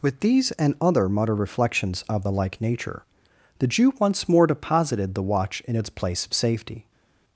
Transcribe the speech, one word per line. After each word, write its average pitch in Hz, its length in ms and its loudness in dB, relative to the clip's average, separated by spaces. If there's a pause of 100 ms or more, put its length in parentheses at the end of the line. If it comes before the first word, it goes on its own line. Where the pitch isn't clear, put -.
With 139 200 -4
these, 254 300 2
and 147 300 0
other 156 260 4
mutter 107 280 0
reflections 101 720 -2
of 104 160 -2
the 98 80 -2
like 98 300 -2
nature, - 420 -4 (560)
the 131 80 0
Jew 247 320 4
once 202 300 0
more 170 180 8
deposited 143 680 0
the 101 100 -2
watch 98 440 -2
in 120 80 -2
its 110 140 -2
place - 360 -6
of - 80 -10
safety. 113 520 -4 (500)